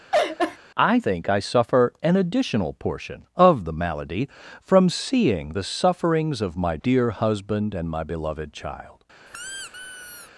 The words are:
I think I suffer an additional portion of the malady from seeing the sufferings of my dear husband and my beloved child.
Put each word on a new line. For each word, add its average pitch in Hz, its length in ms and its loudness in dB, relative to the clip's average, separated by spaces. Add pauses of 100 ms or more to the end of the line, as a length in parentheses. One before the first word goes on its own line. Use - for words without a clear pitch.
(760)
I 196 240 4
think 98 320 -2
I 101 120 2
suffer 123 600 2
an 170 140 4
additional 175 580 0
portion - 600 -8
of 160 300 6
the 80 80 -4
malady 80 560 -4 (340)
from 190 260 6
seeing 110 680 0
the 95 100 -4
sufferings 160 800 0
of 87 160 -4
my 85 180 0
dear 123 360 2
husband 104 640 -2
and 82 140 -4
my 80 140 -4
beloved 78 500 -6
child. - 520 -14 (1300)